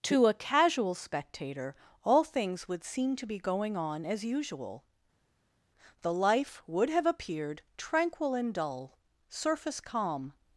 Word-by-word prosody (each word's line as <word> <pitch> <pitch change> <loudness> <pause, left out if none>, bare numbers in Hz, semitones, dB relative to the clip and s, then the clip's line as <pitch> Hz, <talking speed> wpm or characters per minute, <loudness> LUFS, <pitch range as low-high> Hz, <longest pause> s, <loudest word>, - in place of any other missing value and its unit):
To 260 -4 +7
a 215 - +7
casual 270 - +4
spectator, 140 -4 -7 0.3
all 280 +7 +7
things 220 - -3
would 180 -2 -5
seem 260 +5 -1
to 250 -2 -7
be 215 -1 -5
going 195 +2 -2
on 155 -1 -3
as 205 +6 -3
usual, 280 +6 -5 1.2
the 170 0 -1
life 210 +9 +2
would 175 - +2
have 340 +1 +2
appeared 155 - -2 0.2
tranquil 320 -3 0
and 240 -3 -1
dull; 135 -5 -5 0.3
surface 310 -2 -2
calm. 150 - -3
210 Hz, 135 wpm, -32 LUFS, -, 1.2 s, To